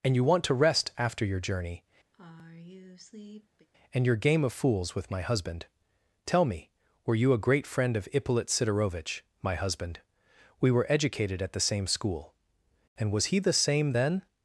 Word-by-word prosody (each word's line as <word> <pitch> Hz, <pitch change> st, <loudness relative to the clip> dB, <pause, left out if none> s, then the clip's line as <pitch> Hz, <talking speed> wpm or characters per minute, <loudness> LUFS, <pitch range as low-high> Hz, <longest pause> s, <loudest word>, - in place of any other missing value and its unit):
"And 130 Hz, -1 st, +3 dB
you 125 Hz, -, +3 dB
want 170 Hz, +5 st, +4 dB
to 140 Hz, -, +2 dB
rest 155 Hz, +2 st, +4 dB
after 120 Hz, -1 st, -2 dB
your 95 Hz, -2 st, -3 dB
journey, 90 Hz, -2 st, -6 dB, 2.1 s
and 125 Hz, -1 st, +1 dB
your 125 Hz, -1 st, +4 dB
game 150 Hz, +7 st, +3 dB
of 125 Hz, -, -1 dB
'fools' 100 Hz, -11 st, -1 dB
with 100 Hz, 0 st, -7 dB
my 95 Hz, -2 st, -5 dB
husband. 90 Hz, -8 st, -4 dB, 0.6 s
Tell -, -, +4 dB
me, -, -, -7 dB, 0.4 s
were 115 Hz, -, +1 dB
you 130 Hz, +4 st, +4 dB
a -, -, +2 dB
great 130 Hz, +6 st, +2 dB
friend 125 Hz, -3 st, -1 dB
of 100 Hz, -3 st, -4 dB
Ippolit 125 Hz, -4 st, 0 dB
Sidorovitch, 105 Hz, -8 st, -1 dB, 0.2 s
my -, -, -2 dB
husband?" 85 Hz, -3 st, -5 dB, 0.6 s
"We 130 Hz, -, +4 dB
were 120 Hz, 0 st, +3 dB
educated 110 Hz, -10 st, 0 dB
at 95 Hz, -1 st, -5 dB
the -, -, -6 dB
same 100 Hz, -3 st, +1 dB
school." 80 Hz, -, -3 dB, 0.6 s
"And 105 Hz, -2 st, -2 dB
was 105 Hz, -1 st, +2 dB
he 195 Hz, -, +1 dB
the 185 Hz, -3 st, +1 dB
same 145 Hz, -2 st, +3 dB
then?" 145 Hz, +10 st, 0 dB
120 Hz, 170 wpm, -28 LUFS, 95-135 Hz, 2.1 s, want